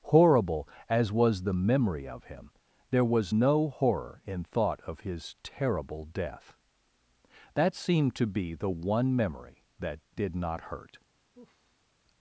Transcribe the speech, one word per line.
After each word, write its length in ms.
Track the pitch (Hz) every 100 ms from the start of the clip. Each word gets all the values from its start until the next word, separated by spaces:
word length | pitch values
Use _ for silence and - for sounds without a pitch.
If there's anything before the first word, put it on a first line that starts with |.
Horrible 600 | - 156 175 135 90 78 - - -
as 220 | 117 110
was 320 | 110 117 101
the 100 | 95
memory 540 | 92 95 135 110 78 67
of 160 | 62
him, 300 | - - - _ _ _ _
there 160 | 127
was 300 | 120 117 95
no 360 | 107 127 151 156
horror 540 | - 127 85 62 -
in 200 | - 92
thought 360 | 87 120 104 76
of 180 | - 82
his 340 | 98 82 - -
terrible 640 | - - 135 90 71 78
death. 520 | 78 95 82 57 - _ _ _ _ _ _ _ _ - -
That 200 | - 175
seemed 400 | - - 170 139
to 120 | - 117
be 280 | 98 87
the 160 | 82 101
one 480 | 85 87 110 131 127
memory 480 | 101 65 60 - _ _
that 220 | 85 73 _
did 220 | - 101 87
not 240 | 87 82
hurt. 360 | - 73 - - _ _ _ 247 233 _ _ _ _ _ _ _